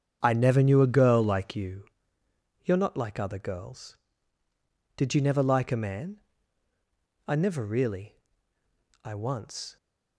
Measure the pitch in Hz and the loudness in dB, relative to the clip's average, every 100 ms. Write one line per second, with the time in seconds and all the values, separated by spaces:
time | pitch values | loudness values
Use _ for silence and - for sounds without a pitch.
0 | _ _ 120 117 127 131 135 139 135 127 | _ _ 0 4 4 6 6 6 6 6
1 | 127 117 107 98 95 107 95 95 - _ | 6 4 2 -2 -4 -8 -8 -12 -18 _
2 | _ _ _ _ _ _ - 180 196 - | _ _ _ _ _ _ -2 0 0 -4
3 | 110 - 98 98 - 90 113 127 - _ | -6 -6 -8 -6 -8 -10 -12 -18 -20 _
4 | _ _ _ _ _ _ _ _ _ - | _ _ _ _ _ _ _ _ _ -6
5 | 131 151 139 143 131 131 123 117 107 98 | -2 0 0 0 2 0 0 -4 -4 -8
6 | 170 208 _ _ _ _ _ _ _ _ | -12 -16 _ _ _ _ _ _ _ _
7 | _ _ - 147 196 156 104 113 123 95 | _ _ -4 -2 -2 -4 -4 -2 -2 -4
8 | 104 _ _ _ _ _ _ _ _ _ | -12 _ _ _ _ _ _ _ _ _
9 | - 104 113 127 - - - - _ _ | -12 -8 -6 -6 -10 -14 -16 -18 _ _
10 | _ | _